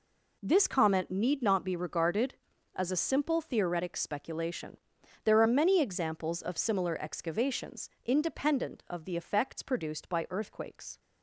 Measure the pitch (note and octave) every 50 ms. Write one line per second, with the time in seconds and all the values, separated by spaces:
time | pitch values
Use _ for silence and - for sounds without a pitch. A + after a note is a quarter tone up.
0 | _ _ _ _ _ _ _ _ - G3 D4+ G4+ - - - C4+ A#3 G3+ G3 F#3
1 | F3 - F#3 F#3+ G#3+ B3+ D4 C#4 B3+ G#3 G3 F#3 - F#3 F3+ E3+ F3+ D#3+ - E3+
2 | E3 E3+ E3+ G3+ A#3+ - - _ _ _ _ _ _ _ _ - F#3+ E3 F#3 -
3 | - - C4 C#4+ C#4 - E4 E4 - _ C4 A3 F#3+ E3+ F3 E3+ F3+ F3 - -
4 | - - D3 C#3 - - D#3+ D#3+ E3 E3+ F3 - - G#2 - _ _ _ _ _
5 | - - - _ _ G#3+ G#3+ A3 A3+ A3+ A#3+ C4+ D#4+ F4+ G4 F4+ C#4+ G#3 F3+ G3
6 | E3+ D#3+ E3 - D#3+ D#3+ E3+ E3+ - - F3 - - - G#3 F#3+ F3+ F3 E3 -
7 | - D#3 - - - E3 D#3 G#3 B3+ C#4 A#3+ - - D3+ - - - - _ _
8 | _ - C4 D4+ C#4+ E4 - - - D4+ D4+ B3 E3+ C#3 - - _ _ F3 E3+
9 | D#3+ F#3+ F3 E3+ - - - G3+ C4+ - - - - - C4 E3+ D#3+ D3+ D#3 -
10 | - _ F3+ E3+ E3 - - G3 G#3+ - - - D#3 - - - - - - _
11 | _ _ _ _